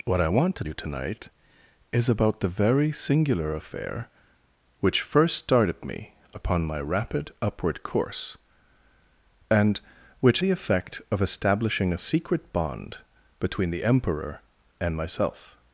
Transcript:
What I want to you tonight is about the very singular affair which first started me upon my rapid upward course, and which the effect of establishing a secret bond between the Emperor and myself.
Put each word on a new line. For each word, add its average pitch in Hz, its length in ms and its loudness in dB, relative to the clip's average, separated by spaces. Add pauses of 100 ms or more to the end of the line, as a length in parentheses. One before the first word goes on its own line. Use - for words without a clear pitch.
What 90 180 0
I 80 80 2
want 151 260 2
to - 80 -8
you 76 80 -6
tonight 71 560 -8 (640)
is 120 160 2
about 113 320 2
the 92 80 0
very 127 440 2
singular 135 640 0
affair - 560 -8 (720)
which - 220 2
first 160 340 2
started 110 480 2
me 65 300 -10 (180)
upon 85 340 0
my 76 140 -4
rapid 76 520 -4 (100)
upward 87 400 -2
course, - 560 -4 (1120)
and 104 300 4 (400)
which 123 220 6
the 190 100 2
effect - 500 -2 (100)
of 98 100 0
establishing 101 720 0
a 85 60 -2
secret - 520 -2
bond 67 460 -4 (420)
between 92 320 0
the 85 140 -4
Emperor 80 560 0 (400)
and 82 160 0
myself. - 600 -4 (160)